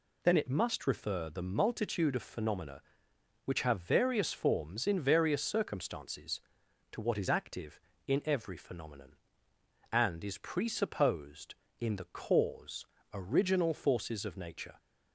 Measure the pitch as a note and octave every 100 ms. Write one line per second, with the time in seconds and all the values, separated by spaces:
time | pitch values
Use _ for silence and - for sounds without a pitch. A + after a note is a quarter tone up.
0 | _ _ - D#3+ - C#3+ A#3 - - A2+
1 | G#2+ F#2+ D#2+ E2 F2+ G2+ G#3 A#3+ G3 -
2 | D#3 B2+ - - A2 G2 D2+ C#2 _ _
3 | _ _ _ _ - B2+ B2+ G2+ F2 D#3
4 | B3+ A#3+ F3 - D3+ F#2+ D2+ G2+ G#3 G3
5 | C3+ D#3+ D#3+ C#3+ - A3 G#3 F#2+ - D#2
6 | C#2 - D#2 - _ _ _ _ _ -
7 | A2 G#2+ F#2+ E3+ - F2+ D2+ - _ _
8 | - C#3 D#3 C#3+ G#2+ F2 - F2 D#2 C#2+
9 | C2+ - _ _ _ _ _ _ _ A#2
10 | A2 E2 G2+ - - - A3+ - F#3+ -
11 | C#3 E2+ C#2+ D2 - - _ _ A#2 G2
12 | F#2 - - E3+ F#2 C#2 C#2+ - - _
13 | _ G2+ F#2 C#3+ F3+ F#3 E3 D#3 - A#2+
14 | - A2 G2+ F2+ E2+ E2 - - _ _
15 | _